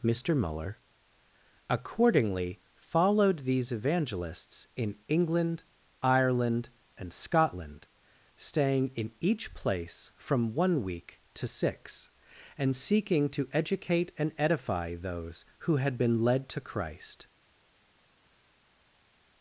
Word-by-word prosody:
Mister 120 +7 +2
Muller 95 - -2 0.9
accordingly 100 - +2
followed 190 +1 +4
these 130 -1 0
evangelists 115 - -2
in 110 -5 -3
England, 165 +1 +2 0.4
Ireland, 125 -2 +3 0.3
and 90 -3 -10
Scotland, 90 - 0 0.5
staying 135 -3 +1
in 110 -1 -4
each 215 +6 0
place 85 -3 -4
from 120 -5 0
one 170 -3 +2
week 90 -2 -8 0.2
to - - -3
six, - - -2 0.5
and 135 -2 +2
seeking 160 -1 +3
to 140 -2 -2
educate 175 +2 +1
and 150 0 0
edify 90 - 0
those 85 -2 -8 0.2
who 165 -4 +2
had 135 -2 0
been 115 -2 +3
led 125 +3 +2
to - - -4
Christ. - - -7
130 Hz, 100 wpm, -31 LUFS, 105-160 Hz, 0.9 s, followed